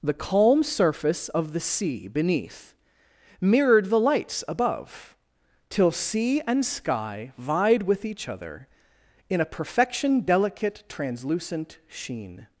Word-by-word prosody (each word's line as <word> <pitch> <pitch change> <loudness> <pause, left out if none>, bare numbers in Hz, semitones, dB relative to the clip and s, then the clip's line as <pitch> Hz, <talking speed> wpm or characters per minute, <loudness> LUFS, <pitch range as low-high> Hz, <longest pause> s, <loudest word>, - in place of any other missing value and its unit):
The 150 0 0
calm 215 - +4
surface 170 - 0
of 160 -1 -3
the 170 - -2
sea 145 - -2
beneath 155 - -3 0.6
mirrored 220 0 +5
the 225 0 +4
lights 275 +7 +1
above, - - -4 0.5
till 185 -4 +3
sea 225 - -1
and 260 +3 +1
sky 110 - -4
vied 190 - +2
with 200 0 0
each 215 -1 -7
other - - -11 0.6
in 185 -3 0
a 160 - +2
perfection 245 - 0
delicate 205 +2 0
translucent 155 +5 -5
sheen. 105 - -11
185 Hz, 120 wpm, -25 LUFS, 150-225 Hz, 0.6 s, mirrored